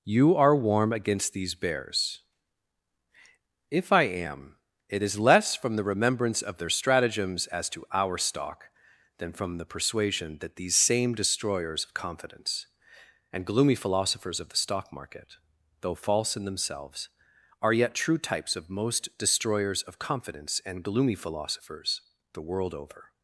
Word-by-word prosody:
"You 130 - +6
are 145 -1 +7
warm 110 -4 +2
against 105 -2 0
these 95 -3 -4
bears?" 90 - -2 1.5
"If 180 +5 -2
I 190 -4 +9
am, 75 - -6 0.3
it 100 0 -3
is 105 0 -1
less 130 - +7
from 120 -5 -2
the 105 - -1
remembrance 115 +3 +1
of 100 -3 -8
their 85 -1 -7
stratagems 110 -9 +2
as - - -3
to - - -10
our 95 -1 0
stock, - - -3 0.5
than 85 -1 -9
from 90 -4 -6
the 85 - -10
persuasion 100 -8 -1
that - - -12
these 90 -1 -3
same 120 +5 +6
destroyers 95 -6 0
of - - -23
confidence, - - -6 0.6
and 90 0 -7
gloomy 130 +5 +4
philosophers 95 -2 -1
of - - -12
the - - +2
stock - - -4
market, - - -17 0.5
though 90 -2 -4
false 105 +3 0
in 105 -4 -8
themselves, 70 -7 -5 0.5
are 110 +1 +4
yet 120 +1 +2
true 160 +1 +1
types 155 - -3
of 90 -1 -11
most 110 +4 -3
destroyers 100 -4 +2
of - - -18
confidence 75 0 -4
and 90 -2 -10
gloomy 120 +2 +1
philosophers, 80 -4 -5 0.3
the - - -12
world 90 +2 -4
over. 70 - -15
100 Hz, 150 wpm, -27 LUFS, 90-115 Hz, 1.5 s, I